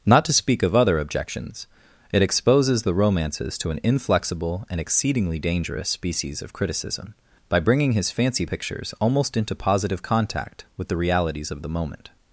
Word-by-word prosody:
Not 120 +9 +7
to 155 - +1
speak 130 -2 +4
of - - +2
other 120 -10 +5
objections, 75 0 -6 0.4
it 100 - +4
exposes 125 +4 +4
the 95 -5 0
romances 90 -6 0
to - - -3
an 75 -2 -4
inflexible 90 -7 0
and 85 -2 -4
exceedingly 100 - +1
dangerous 85 0 -3
species 85 -5 -3
of - - -13
criticism, - - -4 0.4
by 85 - +4
bringing 130 - +3
his 100 -4 +1
fancy 120 -6 0
pictures - - -6
almost 125 +3 +1
into 110 -1 -1
positive 95 -1 0
contact 110 -1 -3
with - - -8
the - - -2
realities 85 -3 -1
of 70 - -9
the 75 - -8
moment. 80 -3 -7
95 Hz, 165 wpm, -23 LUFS, 85-120 Hz, 0.4 s, Not